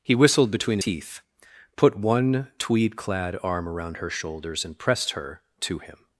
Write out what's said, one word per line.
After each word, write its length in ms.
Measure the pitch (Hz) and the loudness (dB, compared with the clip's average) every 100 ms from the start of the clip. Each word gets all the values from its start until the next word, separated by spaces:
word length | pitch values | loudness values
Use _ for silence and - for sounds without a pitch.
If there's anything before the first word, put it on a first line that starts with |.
He 120 | - | 2
whistled 360 | 123 143 - 120 | 6 6 6 2
between 280 | 104 - 104 | 0 0 0
teeth, 440 | 107 82 - - _ _ - - _ | 0 -4 -8 -18 _ _ -20 -20 _
put 200 | - 147 104 | 4 4 4
one 520 | 110 120 131 131 135 _ | 0 2 2 0 -4 _
tweed 360 | - 113 113 | 0 2 2
clad 420 | - - 95 90 90 | -2 -4 -4 -4 -4
arm 260 | 92 87 85 | -2 -2 -4
around 300 | 85 82 82 | -6 -8 -8
her 120 | 85 | -8
shoulders 540 | - 80 80 82 80 | -6 -8 -8 -8 -8
and 140 | 85 80 | -10 -2
pressed 340 | - 123 - | 0 0 -2
her 300 | - 71 - _ _ | -6 -10 -14 _ _
to 180 | - 85 | -6 -6
him. 260 | - 73 _ | -8 -20 _